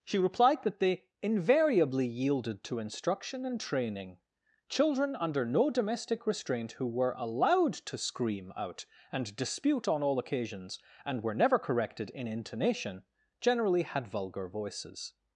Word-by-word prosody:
She 205 - -1
replied 240 - +5
that 215 - -2
they 185 -2 +1
invariably 205 - +4
yielded 120 -4 -1
to 120 - -4
instruction 180 - -3
and 245 -3 -3
training. 100 -9 -3 0.5
Children 280 -1 +2
under 155 -6 -1
no 145 - +4
domestic 235 -2 -1
restraint 125 - -2
who 130 - -3
were 125 +1 +1
allowed 280 - +3
to - - -8
scream 100 -6 -3
out - - -7 0.3
and 120 -7 -4
dispute 245 - 0
on 150 - +2
all 140 -2 +2
occasions 110 -8 -4 0.3
and 130 -5 -3
were 110 -2 -2
never 250 - +5
corrected 115 - -2
in 125 -3 -7
intonation, 110 - -2 0.4
generally 225 -8 +3
had 140 -6 -4
vulgar 95 -1 -5
voices. 100 +2 -7
135 Hz, 140 wpm, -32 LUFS, -, 0.5 s, replied